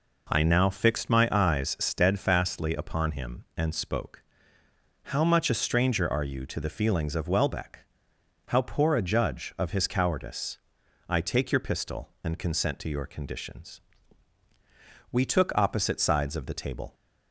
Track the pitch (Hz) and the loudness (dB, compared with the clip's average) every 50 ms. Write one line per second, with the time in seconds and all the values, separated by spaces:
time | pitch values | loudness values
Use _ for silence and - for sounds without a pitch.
0 | _ _ _ _ _ - - 76 80 82 85 87 95 98 - - - 117 117 - | _ _ _ _ _ -2 2 4 4 6 6 6 4 4 2 4 2 2 2 2
1 | - - 117 113 117 - - 104 98 87 78 69 67 - - - - - - - | -2 2 4 4 4 4 4 2 4 4 2 0 -2 -4 -4 -4 -6 -6 0 2
2 | 90 95 101 95 - - 92 90 90 - - - 85 80 80 - 80 - - 82 | 4 4 4 2 0 2 2 2 2 0 -4 -4 -2 -2 -2 -2 -4 -4 -2 -2
3 | 80 80 73 69 64 60 62 - - _ _ - 82 80 78 - - _ 78 64 | 0 -2 -2 -4 -6 -8 -8 -12 -14 _ _ -2 0 0 0 -2 -4 _ -4 -4
4 | 50 - - - _ _ _ _ _ _ _ _ _ _ _ _ _ _ _ _ | -4 -8 -16 -20 _ _ _ _ _ _ _ _ _ _ _ _ _ _ _ _
5 | _ - - 143 160 170 170 165 - - 120 - - - - 120 127 131 117 - | _ -4 0 0 2 4 4 2 2 0 -2 -2 -2 0 0 2 2 2 2 0
6 | 87 71 65 76 73 69 67 67 67 - - - 73 76 - - 107 110 101 85 | 0 0 0 -2 -2 -2 -4 -6 -6 -6 -6 -4 -4 -4 -2 0 0 2 2 2
7 | 76 73 73 82 76 82 90 104 131 135 - 60 - - - - _ _ _ _ | 0 0 -2 -2 0 2 2 2 2 2 -2 -6 -10 -12 -20 -20 _ _ _ _
8 | _ _ _ _ _ _ _ _ _ - - 127 131 - - - 147 160 156 120 | _ _ _ _ _ _ _ _ _ 0 0 0 0 2 0 2 2 4 4 2
9 | 95 87 104 113 117 80 65 65 - - - - 92 85 101 98 - - - 101 | 0 2 2 2 2 0 -2 -4 -10 -12 -4 -4 -4 -2 0 -2 -2 0 0 0
10 | 90 90 80 73 - 55 - - - - - _ _ _ _ _ _ _ _ _ | 0 0 0 -2 -6 -10 -10 -10 -10 -10 -12 _ _ _ _ _ _ _ _ _
11 | _ - 87 85 85 - - 123 - - - 131 - - 85 - - - 64 55 | _ -2 -2 -2 0 0 0 0 0 2 -2 -2 0 -2 -4 -4 -4 -6 -8 -8
12 | - _ _ _ - 82 85 - - 90 80 - - 80 71 - - 82 73 71 | -8 _ _ _ -4 -4 -4 -2 -2 -2 -2 0 -2 -4 -4 -4 -6 -4 -4 -4
13 | 69 - - - 73 67 - - - - - - 80 - - - _ _ _ _ | -6 -6 -8 -8 -6 -6 -6 -8 -8 -12 -12 -14 -16 -16 -20 -20 _ _ _ _
14 | _ _ - _ _ _ _ _ _ _ _ _ _ _ _ _ - - - - | _ _ -20 _ _ _ _ _ _ _ _ _ _ _ _ _ -20 -20 -20 -20
15 | _ _ - 123 131 - - 185 180 185 - 104 104 95 - 107 - - 95 - | _ _ 0 0 0 2 4 2 2 4 4 2 2 2 2 -2 -2 -2 -2 0
16 | - - 80 73 73 71 76 80 65 67 76 - - 76 64 60 57 53 _ _ | 2 2 4 2 2 0 -2 -6 -4 -4 -8 -6 -6 -6 -6 -6 -8 -10 _ _
17 | _ _ _ _ _ _ | _ _ _ _ _ _